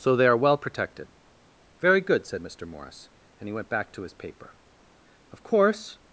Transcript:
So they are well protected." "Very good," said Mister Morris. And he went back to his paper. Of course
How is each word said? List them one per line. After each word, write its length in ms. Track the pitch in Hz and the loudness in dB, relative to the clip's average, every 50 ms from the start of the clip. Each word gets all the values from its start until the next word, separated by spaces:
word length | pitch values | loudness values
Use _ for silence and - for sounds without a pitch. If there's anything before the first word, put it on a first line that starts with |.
So 140 | - 131 127 | 2 2 4
they 100 | 120 127 | 4 6
are 180 | 123 120 117 131 | 4 4 4 4
well 140 | 143 147 | 2 2
protected." 520 | 143 - - - - 98 - _ - 76 - _ _ _ _ _ _ _ _ _ _ _ _ _ _ | 2 -2 -10 -6 -6 -6 -6 _ -18 -18 -18 _ _ _ _ _ _ _ _ _ _ _ _ _ _
"Very 220 | - 180 190 196 | 2 2 2 2
good," 240 | 185 - 160 107 - | 2 0 0 0 0
said 160 | - - 90 | -6 -10 -10
Mister 260 | 85 90 - - 85 | -10 -12 -14 -14 -16
Morris. 440 | 85 82 76 69 67 - - - _ _ _ _ _ _ | -14 -14 -16 -16 -18 -20 -20 -20 _ _ _ _ _ _
And 120 | _ 110 104 | _ -12 -10
he 40 | 104 | -8
went 160 | 110 101 _ | -8 -6 _
back 220 | 117 107 104 - | -4 -4 -4 -6
to 120 | - - 95 | -10 -12 -12
his 100 | 82 - | -12 -14
paper. 420 | - - 85 - _ - - - _ _ _ _ _ _ _ _ _ _ _ _ _ _ _ - | -14 -16 -16 -16 _ -20 -20 -20 _ _ _ _ _ _ _ _ _ _ _ _ _ _ _ -20
Of 100 | - _ | -20 _
course 560 | - 233 208 196 208 208 214 - - - _ _ _ | 0 4 4 4 4 2 -2 -10 -18 -20 _ _ _